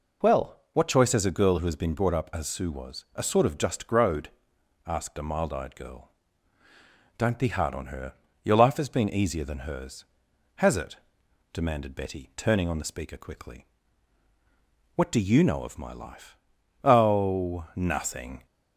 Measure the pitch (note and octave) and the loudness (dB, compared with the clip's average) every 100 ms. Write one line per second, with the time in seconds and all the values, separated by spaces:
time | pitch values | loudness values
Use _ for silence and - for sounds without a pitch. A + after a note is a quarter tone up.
0 | _ _ G#3+ G3 - - _ - C3 C3 | _ _ 4 4 2 -12 _ -2 2 4
1 | B2 A2+ F#2+ D#2+ G2 F2 F2 D#2+ E2 D#2 | 4 4 0 2 4 4 0 -2 -4 0
2 | F#2+ E2+ - E2 D2 - F2+ C#2 B1+ - | 0 0 -4 -8 -8 -6 -6 -6 -12 -16
3 | _ - B2 F#3+ B2+ D2+ G2+ - - A#2 | _ -8 -2 2 2 0 -4 -4 0 2
4 | A2 D2+ - _ _ _ _ _ F2 D#2+ | 2 0 -8 _ _ _ _ _ -8 -6
5 | - - D2+ D#2 D#2+ C#2 C2 - B1+ B1 | -6 -10 -6 -4 -4 -6 -10 -14 -16 -16
6 | - _ _ _ _ _ _ - _ _ | -20 _ _ _ _ _ _ -20 _ _
7 | _ - A#2 A#2+ B2 F#2+ D2+ C2+ C2 C2+ | _ -2 -2 0 -2 0 -2 -2 -10 -10
8 | C2 _ _ _ - G#2+ B2 - C3+ C3 | -12 _ _ _ 2 6 6 4 -4 -2
9 | G#2 G2+ F#2+ E2 C#2+ C#2+ C#2+ C2+ C2 - | -2 0 0 -2 -6 -8 -8 -10 -12 -16
10 | _ _ _ _ _ - G3 G#2+ - - | _ _ _ _ _ 0 2 2 -6 -14
11 | _ _ _ _ _ - E2 D2+ C2+ C2 | _ _ _ _ _ -4 -4 -4 -8 -10
12 | C2+ - C2 - - G2+ E2+ D#2+ D2+ - | -10 -12 -16 -6 0 0 0 -4 -6 -10
13 | D#2+ - - D2 - - _ _ _ _ | -12 -14 -16 -16 -16 -20 _ _ _ _
14 | _ _ _ _ _ _ _ _ _ - | _ _ _ _ _ _ _ _ _ -2
15 | E3+ B2+ F#2+ B2 F3 C#2+ B1 - B1+ A#1+ | 0 2 4 4 4 0 -6 -12 -14 -12
16 | A#1 - - _ _ _ _ _ C#3 A#2+ | -16 -18 -20 _ _ _ _ _ 6 6
17 | A2 G#2 G2 F#2+ F2+ F2 D#2+ - F2+ D2 | 6 4 2 0 -2 -6 -10 -4 -2 -2
18 | - - B1 B1+ _ _ _ | -4 -10 -12 -16 _ _ _